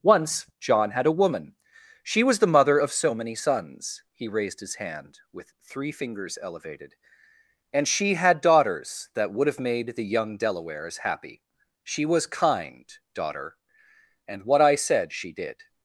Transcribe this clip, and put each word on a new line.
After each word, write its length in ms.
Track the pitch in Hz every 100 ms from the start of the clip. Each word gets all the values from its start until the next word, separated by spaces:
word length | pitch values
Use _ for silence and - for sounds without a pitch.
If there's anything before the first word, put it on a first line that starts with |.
Once 440 | 190 202 156 - - _
John 320 | - 110 107
had 140 | 120
a 60 | 135
woman. 420 | 160 190 107 73 _ _ - - _
She 200 | - 220
was 160 | 254 226
the 80 | 196
mother 320 | 151 139 143
of 140 | 143
so 220 | - 156
many 200 | 113 113
sons" 680 | 113 151 123 78 65 - - _
he 140 | _ 113
raised 320 | 107 101 -
his 160 | 98 -
hand 440 | 95 76 71 _ _
with 220 | 90 - _
three 300 | _ 135 147
fingers 480 | 147 127 104 92 -
elevated 540 | 92 85 80 73 71 _ _ _ _ _ _ _ _
"and 160 | 143 147
she 280 | - 202 175
had 260 | 190 170
daughters 680 | 170 160 117 80 - - -
that 180 | - 104
would 160 | 101 147
have 120 | 135
made 360 | 127 120 117 117
the 80 |
young 320 | 104 113 110 104
Delawares 600 | 110 90 82 76 82 -
happy. 460 | 104 78 67 62 _ _ _ _
She 220 | - -
was 220 | 151 170 -
kind, 680 | - 165 110 76 62 - - _
daughter, 420 | - 78 73 73 _ _ _ _ _ _ _ -
and 160 | 101
what 160 | 104 143
I 160 | 147 143
said 380 | - 131 82
she 180 | - 90
did. 320 | 78 78 - - _